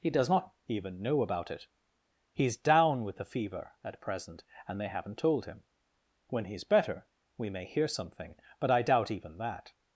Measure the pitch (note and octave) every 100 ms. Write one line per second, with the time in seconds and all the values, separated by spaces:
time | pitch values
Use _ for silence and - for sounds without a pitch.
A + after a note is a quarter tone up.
0 | E3 C3+ B2 F#3 - _ - G#2+ F#2+ F2+
1 | G#2+ D3 G#2 F2+ E2+ D#2 - _ _ _
2 | _ _ _ - C3 A2+ - D#3 E3 C3
3 | G#2+ - G#2 B2+ G2+ F#2 - _ G#2 -
4 | - F#2+ - E2 _ - - G2 G2+ F#2+
5 | G2+ A2 D#3+ D3 - - _ _ _ _
6 | _ _ _ A#2+ F#2+ A2 - G#3 - F2
7 | - _ _ - G#2+ F#2+ F2+ - D3+ -
8 | G#2+ - E2+ - - - C3+ B2 A#2+ B2+
9 | - G#2 E2+ E2 A2+ - - _ _